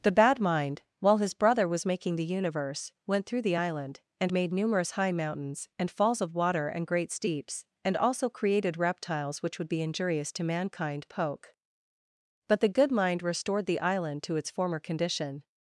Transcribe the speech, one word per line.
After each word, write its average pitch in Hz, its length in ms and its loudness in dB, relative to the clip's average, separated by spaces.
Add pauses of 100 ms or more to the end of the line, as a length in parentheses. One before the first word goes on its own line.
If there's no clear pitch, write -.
The 208 80 4
Bad 233 280 6
Mind, 156 420 0 (180)
while 202 180 6
his 208 180 0
brother 214 320 4
was 170 180 -2
making 185 300 0
the 165 100 -2
universe, 160 680 -4 (140)
went 196 220 -2
through 247 160 -4
the 185 120 2
island, 156 460 -4 (180)
and 180 140 0
made 180 240 2
numerous 196 380 0
high 190 200 0
mountains 151 560 -4 (120)
and 180 100 0
falls 226 320 0
of 170 140 -4
water 175 320 0
and 170 180 -4
great 175 240 0
steeps, - 560 -6 (180)
and 190 140 0
also 247 320 0
created 196 480 0
reptiles 160 640 -2
which - 160 -4
would 160 100 -4
be 160 140 -2
injurious 160 520 -2
to 170 100 -4
mankind 165 640 -4
poke; - 480 -6 (920)
but 214 140 2
the 220 80 4
Good 269 240 4
Mind 180 320 2
restored 196 420 -2
the 175 140 0
island 170 440 -2
to 165 120 -2
its 151 160 -4
former 175 260 -2
condition. 156 680 -4 (240)